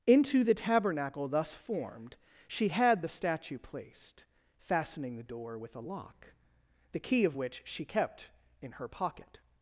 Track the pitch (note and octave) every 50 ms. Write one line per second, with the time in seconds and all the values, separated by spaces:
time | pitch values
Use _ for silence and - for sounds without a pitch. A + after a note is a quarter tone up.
0 | _ - B3 C#4 C#4 C4+ - C4 A#3+ A3+ A3 - - A3 A3+ A3+ G3+ G3+ E3 D3
1 | C#3+ C#3 - C#3+ C#3+ C3+ C3+ D3+ D#3+ - - - - - A3 E3+ A#2+ G2+ A2+ A2+
2 | A2+ A#2+ - _ _ _ _ - - - - - A3 G3 D#3 G3 B3 B3 A#3 F3+
3 | D#3+ D#3+ - - - F3 D#3+ D#3 - - C#3 B2 - - - C3 G2 - - -
4 | - - - - - _ _ _ _ _ _ _ _ - F#3 E3 D3+ - - E3
5 | C#3 B2 A#2+ A#2 A#2 A2+ A#2+ A#2+ A#2 A2+ A2+ A2 A2+ A2+ - B2 A#2 D#3+ G3 F#3
6 | - - - _ - - _ _ _ _ _ _ _ _ _ _ _ _ - D#3+
7 | - - B3+ B3 G#3 E3+ C3+ C3+ C3 B2 - - - - - - D#3 - - A3
8 | E3 - - - - - _ _ _ _ _ _ - B2 - - B2+ A#2 - -
9 | F#3+ E3 - - - _ - - _ _ _ _